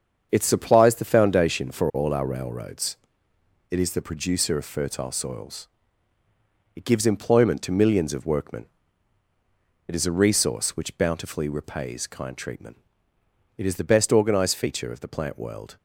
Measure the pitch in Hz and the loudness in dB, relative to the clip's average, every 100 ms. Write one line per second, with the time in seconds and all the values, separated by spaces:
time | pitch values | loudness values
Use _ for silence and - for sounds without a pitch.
0 | _ _ _ 107 - 101 - 117 117 - | _ _ _ 0 2 -2 6 8 8 4
1 | 113 117 104 92 82 - 65 - 82 67 | 2 4 6 4 2 0 -8 -2 -2 0
2 | 73 71 67 64 64 60 50 50 - - | -2 -2 -4 -6 -8 -10 -12 -8 -8 -8
3 | _ _ _ _ _ _ _ 90 90 87 | _ _ _ _ _ _ _ -2 0 -4
4 | - 78 90 90 - 76 - - 71 - | -8 -6 -2 -2 0 -2 -4 -6 -6 -6
5 | 64 - 67 58 52 - - _ _ _ | -8 -6 -8 -10 -12 -16 -18 _ _ _
6 | _ _ _ _ _ _ _ - - 113 | _ _ _ _ _ _ _ -14 0 2
7 | 110 101 - 117 113 71 - 92 110 101 | 4 0 4 4 6 0 -2 2 4 4
8 | 78 69 73 73 - 57 57 _ _ _ | 0 -6 -2 -4 -4 -14 -14 _ _ _
9 | _ _ _ _ _ _ _ _ - 82 | _ _ _ _ _ _ _ _ -8 -4
10 | 90 85 104 101 82 55 - - 78 - | -2 4 4 4 -2 -2 -6 -6 -10 -2
11 | 87 80 - - 76 73 - - 65 60 | -2 -2 -8 -6 -4 -6 -8 -10 -10 -10
12 | - - 65 64 - 60 57 - _ _ | -12 -10 -12 -10 -12 -12 -16 -20 _ _
13 | _ _ _ _ _ - 95 90 82 110 | _ _ _ _ _ -4 -4 -4 4 4
14 | - 113 107 101 92 - 131 - 60 58 | 6 4 4 2 0 -2 -6 -6 -10 -12
15 | - - 73 - 57 53 53 - | -10 -6 -8 -6 -10 -10 -16 -20